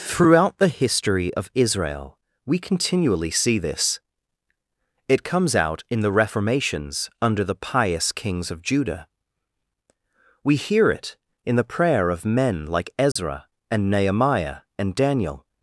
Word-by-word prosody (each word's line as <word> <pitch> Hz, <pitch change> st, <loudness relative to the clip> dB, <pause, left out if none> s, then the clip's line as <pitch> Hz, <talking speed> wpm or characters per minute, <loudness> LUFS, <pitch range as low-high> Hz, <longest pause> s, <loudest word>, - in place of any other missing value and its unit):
Throughout 165 Hz, +2 st, +5 dB
the 195 Hz, -, +5 dB
history 105 Hz, -, 0 dB
of 100 Hz, -2 st, -5 dB
Israel 90 Hz, -, -1 dB, 0.3 s
we 160 Hz, +7 st, 0 dB
continually 175 Hz, -, 0 dB
see 115 Hz, +3 st, +3 dB
this. 90 Hz, -, 0 dB, 1.1 s
It 135 Hz, 0 st, +3 dB
comes 175 Hz, -6 st, 0 dB
out 80 Hz, -3 st, 0 dB
in 120 Hz, -2 st, -1 dB
the 105 Hz, -1 st, +1 dB
reformations 105 Hz, -, 0 dB
under 110 Hz, -3 st, +1 dB
the -, -, -5 dB
pious 85 Hz, -2 st, 0 dB
Kings 90 Hz, -3 st, -6 dB
of 85 Hz, -2 st, -10 dB
Judah. 135 Hz, +9 st, -2 dB, 1.4 s
We 145 Hz, +2 st, +4 dB
hear 210 Hz, -, +3 dB
it -, -, -5 dB, 0.3 s
in 120 Hz, 0 st, 0 dB
the 120 Hz, -, +1 dB
prayer 155 Hz, -, +2 dB
of 90 Hz, +1 st, -5 dB
men 115 Hz, -8 st, 0 dB
like 85 Hz, +2 st, -4 dB
Ezra 95 Hz, -, -1 dB, 0.2 s
and 105 Hz, -3 st, 0 dB
Nehemiah 100 Hz, -, +1 dB, 0.2 s
and 95 Hz, -2 st, -3 dB
Daniel. 125 Hz, -, -1 dB
110 Hz, 135 wpm, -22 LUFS, 90-135 Hz, 1.4 s, Throughout